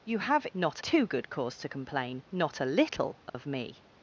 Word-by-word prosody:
You 225 0 -1
have 285 +8 +3
not 165 -6 0
too 320 -7 +5
good - - -3
cause 120 +1 -4
to - - -6
complain 130 -1 -4
not 170 -7 0
a 140 - +1
little 290 - +2
of 125 +2 -11
me. 135 -4 -6
150 Hz, 195 wpm, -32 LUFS, -, -, too